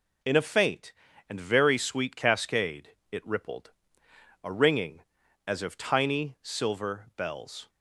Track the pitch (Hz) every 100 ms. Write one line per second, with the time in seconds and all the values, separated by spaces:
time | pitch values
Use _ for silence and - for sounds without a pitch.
0 | _ _ 131 147 151 214 175 85 - _
1 | _ - _ 101 87 120 143 127 - 131
2 | 127 - 123 110 - 120 92 73 - _
3 | _ 104 107 107 - 62 - _ _ _
4 | _ - - _ 90 95 147 139 82 80
5 | _ _ _ _ - 98 92 - - 131
6 | 135 143 147 - - - 117 101 104 101
7 | 104 - 87 71 - - - _